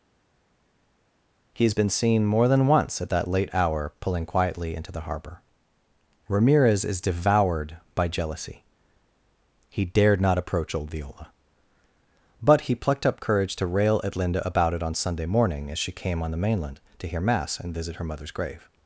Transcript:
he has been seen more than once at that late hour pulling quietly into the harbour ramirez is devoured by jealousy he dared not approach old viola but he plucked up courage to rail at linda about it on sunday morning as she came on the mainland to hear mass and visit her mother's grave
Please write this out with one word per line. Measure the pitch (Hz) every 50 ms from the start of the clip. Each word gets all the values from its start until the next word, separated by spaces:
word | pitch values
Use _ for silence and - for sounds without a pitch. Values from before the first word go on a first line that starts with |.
| _ 92 _ _ _ _ _ _ _ _ _ _ _ _ _ _ _ _ _ _ _ _ _ _ _ _ _ _ _ _ _
he | - 117
has | 113
been | 104 107 104 101
seen | - - - 117 113 110 107
more | 104 104 110 120
than | 123 135 135 135
once | 135 156 143 90 - - -
at | - -
that | 90 87 -
late | - 90 95 98 - -
hour | 92 90 82 78 76 73 71 _ _
pulling | - - 90 85 82
quietly | - - 95 92 90 - 87 85 82 82
into | 82 80 -
the | 92 -
harbour | 80 82 76 76 - - 85 - _ _ _ _ _ _ _ _ _ _ _ _ _ _ _ _ _ -
ramirez | 98 101 113 131 147 151 135 117 107 98 92
is | 92 95 87
devoured | - 92 85 85 87 101 101 107 101 92 85 78 78 76 85 - _ _ _
by | - 87
jealousy | 85 82 - 82 78 80 - - - - - _ _ _ _ _ _ _ _ _ _ _ _ _ _ _ _ _ _ _ _ _ _
he | - - 98
dared | 87 - 104 104 107 101 90
not | 98 95 90
approach | 87 85 - - 87 78 - -
old | 78 76 76
viola | 85 78 73 71 - - 82 - _ _ _ _ _ _ _ _ _ _ _ _ _ _ _ _ _ _ _ _ _ _
but | 113 135 151 143
he | - - 120 -
plucked | - - 139 - -
up | 135 - -
courage | - - 110 101 98 92 -
to | - 98
rail | 87 90 98 104 107 110 -
at | - 98 -
linda | 90 90 90 87 92 -
about | 92 - 90 85 82
it | 85 82
on | 85 82 78
sunday | - - 92 85 80 80
morning | 82 98 117 120 95 78 71 71 71
as | 76
she | - - -
came | - - - 95 85 82
on | 80 80
the | 80
mainland | 82 92 107 113 95 78 71 69 - _ _ _ _
to | -
hear | 80 90 82
mass | 90 110 120 95 73 - - -
and | - 90 82
visit | 82 82 85 78
her | - 90
mother's | 80 76 69 73 76
grave | - - 90 71 60 - - _ _ _ _